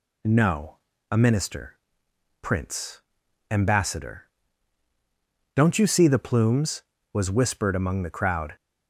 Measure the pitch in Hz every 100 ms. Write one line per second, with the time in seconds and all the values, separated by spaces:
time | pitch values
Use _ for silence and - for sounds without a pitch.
0 | _ _ 110 113 107 76 76 _ _ _
1 | _ 110 120 107 - 71 60 _ _ _
2 | _ _ _ _ - 95 62 - - -
3 | _ _ _ _ _ 104 98 104 92 82
4 | 64 - _ _ _ _ _ _ _ _
5 | _ _ _ _ _ - 160 - 208 -
6 | 165 131 - 120 110 127 156 - _ _
7 | _ 104 92 101 123 - 104 92 92 95
8 | 87 - 98 85 78 - _ _